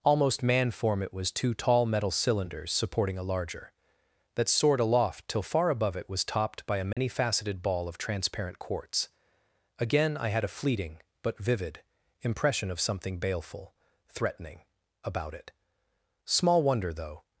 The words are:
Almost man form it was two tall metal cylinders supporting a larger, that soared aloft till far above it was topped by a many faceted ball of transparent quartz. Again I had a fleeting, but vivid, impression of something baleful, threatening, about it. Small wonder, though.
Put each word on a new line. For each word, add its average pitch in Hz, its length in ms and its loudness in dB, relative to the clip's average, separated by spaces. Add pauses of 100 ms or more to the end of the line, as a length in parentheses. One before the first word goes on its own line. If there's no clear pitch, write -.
Almost 147 380 4
man 123 300 4
form 104 320 0
it 92 100 -6
was 92 180 -4
two 123 220 0
tall 120 320 4
metal 107 260 2
cylinders 90 600 -2
supporting 98 460 0
a 92 60 -6
larger, 92 480 -4 (640)
that 117 140 2
soared 143 300 4
aloft 113 480 2
till 104 160 0
far 170 260 2
above 110 260 2
it - 140 -6
was 95 160 -2
topped - 400 -2
by 101 140 0
a 95 60 -2
many 120 220 0
faceted 104 540 -2
ball 90 260 0
of 85 100 -8
transparent 95 600 -4
quartz. - 520 -4 (680)
Again 147 400 0
I 120 120 -2
had 107 140 2
a 104 80 -4
fleeting, 98 500 -2 (200)
but - 160 -2
vivid, 98 440 -2 (400)
impression 117 500 0
of 87 80 -6
something 95 400 -4
baleful, 92 540 -4 (340)
threatening, 85 540 -6 (420)
about 80 320 -6
it. - 160 -16 (760)
Small 175 380 4
wonder, 110 300 2
though. 78 280 -8 (180)